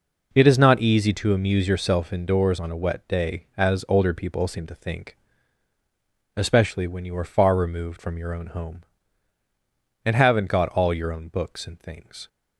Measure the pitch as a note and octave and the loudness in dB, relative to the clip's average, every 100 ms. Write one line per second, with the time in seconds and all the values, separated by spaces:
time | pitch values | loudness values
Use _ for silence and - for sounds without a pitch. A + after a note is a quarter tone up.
0 | _ _ _ C3 C#3 C3 C3+ B2+ A2+ A2 | _ _ _ 4 6 6 6 6 4 2
1 | G#2 G2 A2 G2 G2 G2+ F#2 F#2+ - F2+ | 2 0 0 0 0 0 0 0 0 -2
2 | E2+ F2+ F2 F#2+ F#2+ F2 E2 E2 E2+ - | -2 -8 -2 0 2 0 -4 -4 -4 -4
3 | _ F#2 E2 E2+ _ - F#2+ F#2+ - G2 | _ -4 -4 -6 _ -2 0 0 0 2
4 | F#2 E2+ F#2 - F#2 - D#2+ E2 - E2+ | 2 -2 -6 -4 -6 -6 -12 -12 -10 -10
5 | F#2+ _ _ _ _ _ _ _ _ _ | -12 _ _ _ _ _ _ _ _ _
6 | _ _ _ - G2 A#2+ A2 - F2+ F2+ | _ _ _ -6 2 4 4 -2 -6 -6
7 | F2+ F2+ E2+ - F#2+ F#2 F2 E2+ E2+ E2+ | -8 -8 -2 4 4 4 0 -4 -8 -8
8 | - E2 E2+ E2+ E2 F#2 E2 F2 _ _ | -10 -8 -8 -8 -8 -10 -10 -12 _ _
9 | _ _ _ _ _ _ _ _ _ _ | _ _ _ _ _ _ _ _ _ _
10 | A#2 A2+ C3 A2 F#2+ F#2+ E2+ - F2+ E2+ | -2 4 4 4 0 0 0 0 0 0
11 | E2 E2 E2 F#2 D#2+ - - E2+ - D#2+ | -6 -8 -8 -6 -8 -10 -16 -16 -16 -18
12 | _ - - _ _ | _ -20 -20 _ _